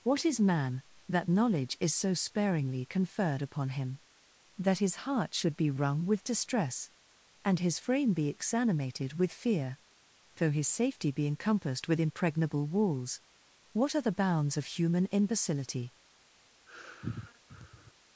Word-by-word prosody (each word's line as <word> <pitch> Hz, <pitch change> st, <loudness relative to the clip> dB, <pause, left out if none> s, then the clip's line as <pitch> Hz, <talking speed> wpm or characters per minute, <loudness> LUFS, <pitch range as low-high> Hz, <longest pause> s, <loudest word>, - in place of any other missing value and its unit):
What 275 Hz, +6 st, +2 dB
is 285 Hz, -9 st, +3 dB
man, 145 Hz, -10 st, +2 dB, 0.3 s
that 180 Hz, -2 st, 0 dB
knowledge 175 Hz, -, +2 dB
is 170 Hz, -3 st, +3 dB
so 190 Hz, +1 st, +3 dB
sparingly 155 Hz, -10 st, 0 dB
conferred 185 Hz, -6 st, -1 dB
upon 140 Hz, -1 st, -4 dB
him! 130 Hz, 0 st, -5 dB, 0.6 s
that 190 Hz, -1 st, +2 dB
his 200 Hz, +6 st, 0 dB
heart 260 Hz, -7 st, -1 dB
should 165 Hz, -4 st, +1 dB
be 155 Hz, -3 st, +2 dB
wrung 145 Hz, +4 st, 0 dB
with 215 Hz, -1 st, +1 dB
distress, 215 Hz, -, -1 dB, 0.5 s
and 190 Hz, -4 st, +3 dB
his 175 Hz, -3 st, +1 dB
frame 255 Hz, -3 st, +2 dB
be 155 Hz, -4 st, 0 dB
exanimated 150 Hz, -, -1 dB
with 180 Hz, -2 st, +2 dB
fear, 150 Hz, -, -2 dB, 0.6 s
though 160 Hz, -3 st, +2 dB
his 150 Hz, -1 st, +2 dB
safety 240 Hz, -, +1 dB
be 145 Hz, +2 st, -1 dB
encompassed 150 Hz, -3 st, -1 dB
with 165 Hz, -1 st, +3 dB
impregnable 155 Hz, -2 st, 0 dB
walls! 155 Hz, -10 st, 0 dB, 0.5 s
What 275 Hz, +8 st, +1 dB
are -, -, +3 dB
the 225 Hz, -8 st, 0 dB
bounds 165 Hz, -7 st, +1 dB
of 145 Hz, -, -2 dB
human 175 Hz, +2 st, +1 dB
imbecility! 165 Hz, -, 0 dB
170 Hz, 135 wpm, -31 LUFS, 145-205 Hz, 0.6 s, is